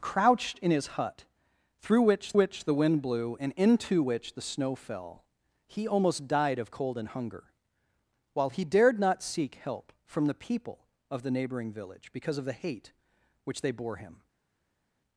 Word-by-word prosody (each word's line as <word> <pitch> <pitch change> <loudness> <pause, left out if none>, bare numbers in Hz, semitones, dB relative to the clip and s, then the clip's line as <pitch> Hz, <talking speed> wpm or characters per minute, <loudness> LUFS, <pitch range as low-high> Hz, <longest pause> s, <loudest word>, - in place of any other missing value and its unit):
Crouched 230 +4 +3
in 175 -3 +2
his 145 -4 +2
hut, - - -6 0.5
through 225 +3 +4
which 205 -3 +4
which 195 -2 +3
the 150 - +2
wind 155 +1 +4
blew 120 -2 -3
and 140 0 -4
into 195 -3 +5
which 120 -4 -3
the - - -11
snow 135 -2 -3
fell, 90 -8 -12 0.4
he 210 +2 -6
almost 180 -9 +2
died 145 -2 +2
of 115 -4 -6
cold 130 -3 -4
and 110 -2 -7
hunger; 120 -6 -9 0.8
while 135 -1 +1
he 190 - -4
dared 225 +5 +6
not 190 -2 +2
seek 155 -7 -3
help - - -9
from 155 -3 -1
the 145 - +1
people 240 - -7 0.2
of 135 -3 -6
the 135 - -5
neighboring 130 -3 -3
village 105 -1 -14
because 145 +3 -5
of 145 - -5
the 135 - -4
hate 130 - -9 0.5
which - - -7
they 140 - 0
bore 115 -2 -7
him. - - -18
145 Hz, 175 wpm, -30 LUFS, 125-195 Hz, 0.8 s, dared